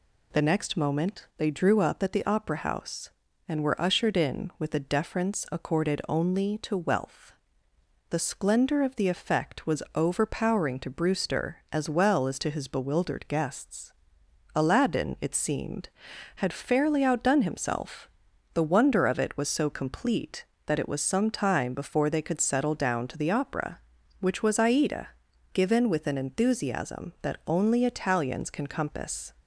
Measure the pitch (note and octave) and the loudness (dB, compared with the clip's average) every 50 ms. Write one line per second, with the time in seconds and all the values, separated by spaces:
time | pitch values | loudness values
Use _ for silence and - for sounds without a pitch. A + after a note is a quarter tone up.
0 | _ _ _ _ _ _ - D3+ D3 D3+ F3 G#3 - - - F3 D3+ C#3+ C#3+ C#3+ | _ _ _ _ _ _ 0 2 4 4 2 2 0 -4 -2 0 0 0 0 0
1 | D#3 G3 - - - _ _ - D#3 D#3 C#3+ - F#3 F#3+ A3 A3 F3+ D3+ D#3 _ | 0 -2 -4 -8 -20 _ _ -2 -2 -2 0 2 4 4 6 6 4 2 0 _
2 | G3 F#3 - - - - G#3 G#3+ - - D3+ D3+ - - - - - - - - | -4 -2 -2 -2 0 0 -2 -2 -2 -4 -6 -4 -2 -4 -4 -4 -8 -10 -12 -12
3 | - - _ _ _ _ _ _ _ - E3 D3+ D3 D3+ - - E3+ F#3+ - - | -14 -16 _ _ _ _ _ _ _ -6 -4 0 0 0 0 2 0 0 0 2
4 | - A3 F#3+ F#3 D#3+ C3+ - - - E3+ - _ D#3 D3+ - C#3+ C#3 - - C#3+ | 0 2 2 2 2 2 0 -4 -8 -10 -6 _ -6 -4 -4 -6 -2 0 -2 -2
5 | - - - F#3 F3+ F#3+ G#3 - - - - E3 _ - E3+ D#3 D#3 D3+ D3 C#3+ | -2 -2 -4 -2 -2 -2 -4 -6 -8 -6 -8 -10 _ -2 0 0 2 0 -2 -2
6 | - - D3+ D#3+ E3+ F3+ F#3 F#3+ G3 G3+ G#3 G#3 - - G#3 F#3 E3 D3 B2 F2+ | -2 -2 -2 0 0 0 0 0 -2 -2 -4 -6 -6 -4 -4 -4 0 0 0 0
7 | - - - - - - - _ _ _ _ _ _ _ _ _ _ _ _ _ | -2 -8 -18 -20 -20 -20 -20 _ _ _ _ _ _ _ _ _ _ _ _ _
8 | _ _ - E3 - - - _ - G3 G#3+ A#3+ B3+ B3+ D4+ C#4+ C#4 C4 - - | _ _ -4 -2 -2 -4 -6 _ 0 2 4 4 2 2 2 0 0 0 0 0
9 | G3+ F#3 F3 - - - E3+ C3 C#3+ - - - - D#3+ D#3 - - - - D3+ | 0 0 0 -4 -2 0 0 0 0 -4 -14 -8 -2 -2 -2 -2 -4 -6 -2 0
10 | D#3+ E3+ F3+ - A3 - - - A3 A3+ A3+ G#3 E3 C#3 B2+ B2+ - C3 C3 - | 0 2 2 0 -2 -2 0 -2 0 2 2 2 0 0 -2 -4 -8 -8 -4 0
11 | E3 F3+ F#3+ - - - C3+ - - - - - _ _ - D#3 D3 - D3 E3 | 0 0 0 0 -2 -2 -2 -2 -2 -4 -8 -14 _ _ -4 -4 -2 0 0 2
12 | F#3+ G#3+ G3 D3 C3 C3+ C3 - - D#3 D3 D#3 C3+ - - C3+ B2+ C#3 C#3+ E3 | 4 4 4 2 0 0 -2 -4 -4 -4 -4 -4 -8 -4 -6 -4 -2 0 0 0
13 | F3+ - C3+ - - - C#3+ D3+ D3+ B2 - - - _ - - - - _ _ | 0 0 -4 -6 -6 -4 -2 -2 -2 -4 -6 -12 -16 _ -16 -18 -18 -18 _ _
14 | _ _ _ _ _ _ _ _ _ _ - D#3+ D#3 D#3+ F#3 B3 C#4+ G3 D3+ A2+ | _ _ _ _ _ _ _ _ _ _ 0 2 4 6 6 4 4 2 2 -2
15 | D2+ - - - C#3+ C#3 - - - - C#3+ C3+ - - - - - - _ _ | -2 -2 -4 -4 -6 -4 -4 -4 -2 -2 -2 -4 -4 -6 -8 -8 -10 -12 _ _
16 | - - - - - - - - G3 F3+ - - - - B3 C4 C#4+ D#4 D4 C#4 | -20 -18 -18 -18 -18 -18 -6 -4 -4 -4 -4 -6 0 2 2 4 4 4 4 4
17 | C4+ C4 B3+ A#3+ - B3+ C#4 D4+ G#3 F3 - - - - - - - - - - | 4 2 2 2 4 4 4 4 4 2 -2 -4 -4 -4 -4 -4 -6 -8 -12 -18
18 | - - _ _ _ _ _ _ _ _ _ E3+ D#3+ D3+ E3+ G#3 B3+ D4 A#3+ F#3+ | -20 -20 _ _ _ _ _ _ _ _ _ -2 0 4 4 4 4 4 4 4
19 | C3+ A2+ C3 C3+ C3 - - - D3 - - - D3+ D3 - - C3+ C3 - - | 4 4 2 0 -2 -2 -2 -4 -4 -4 -2 -2 -2 -2 -2 -4 -6 -6 -8 -6
20 | - A#3+ A3+ D#3 - - - - - _ _ _ _ - D3+ D3+ - - C#3+ C#3+ | -2 -2 -2 -2 -2 -6 -12 -18 -18 _ _ _ _ -2 0 0 0 -2 -2 -2
21 | - - - F#3+ G#3 A3 - - G#3 G3 F#3 D3 B2 B2 B2+ C#3+ C#3 - - D#3 | -2 0 0 0 0 0 -2 0 0 2 2 2 0 0 -4 -6 -8 -2 0 2
22 | D3 D3+ D#3 D#3+ D3+ - E3+ - - - - C3+ C#3 D3+ D#3 - C#3+ B2+ A#2+ A#2 | 2 2 0 -2 -2 -2 -4 -2 -2 0 0 0 0 0 0 0 0 0 0 0
23 | A#2+ B2+ - D3 D3 D#3 G3 B3 C#4 - - - - - E3+ - _ _ _ _ | -4 -6 -4 -4 -2 0 0 0 -2 2 0 0 0 0 -8 -12 _ _ _ _
24 | _ _ _ - F#3+ F#3 F#3 - - G#3+ G#3 - A3+ A#3 B3 C#4 D4 - - - | _ _ _ -2 -2 -2 0 2 0 0 2 4 4 4 6 4 4 2 0 -6
25 | - - - _ _ _ _ _ _ _ _ - F#3 F#3 A3+ A#3 B3 A3+ F3 D3+ | -8 -12 -20 _ _ _ _ _ _ _ _ 2 4 4 4 4 4 2 0 0
26 | - D3+ C#3 C3+ C3+ C3+ - - A3+ B3+ B3 - - C3 - D2+ - - - - | 0 -2 -2 -2 -4 -4 0 2 2 2 2 0 -2 -4 -4 -4 -4 -6 -8 -10
27 | - E3+ - _ - C#3+ D3 - _ - D#3+ F3+ G3+ A3 A#3 A#3+ B3 B3 A#3+ - | -10 -12 -12 _ -6 -6 -6 -6 _ 0 2 2 4 4 4 2 2 0 -2 -2
28 | - F#3+ F#3 F#3 D3 C3 - - - - - - C#3+ C#3 - - D3+ D3+ - - | -2 0 0 2 0 0 -2 -4 -6 -6 -6 -6 -6 -6 -2 -4 -4 -4 -4 -8
29 | - - - - - - _ - _ | -8 -8 -8 -10 -10 -16 _ -20 _